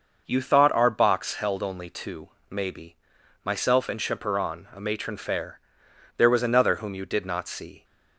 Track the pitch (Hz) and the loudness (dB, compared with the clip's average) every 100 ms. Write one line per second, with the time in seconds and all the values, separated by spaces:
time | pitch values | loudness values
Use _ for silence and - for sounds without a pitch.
0 | _ _ - 127 127 143 147 - 120 110 | _ _ -2 -2 4 4 6 4 2 4
1 | 110 95 - - 104 98 101 92 87 - | 4 4 -2 -4 -2 -2 -2 -4 -10 -10
2 | 107 82 80 _ _ 101 95 87 85 _ | -8 -8 -12 _ _ -4 -4 -6 -16 _
3 | _ _ _ _ 101 104 - 127 - 110 | _ _ _ _ -6 -2 2 2 2 -6
4 | - 110 107 101 90 82 95 101 107 107 | -4 -4 -2 -2 -2 -6 -14 -8 -6 -4
5 | - 104 - 92 85 - _ _ _ _ | -6 -8 -4 -4 -4 -14 _ _ _ _
6 | - - 120 123 117 123 107 90 107 95 | -20 4 4 4 4 4 4 0 -2 -6
7 | 95 104 92 90 90 - 85 85 _ _ | -4 -4 -2 -6 -6 -10 -10 -16 _ _
8 | _ | _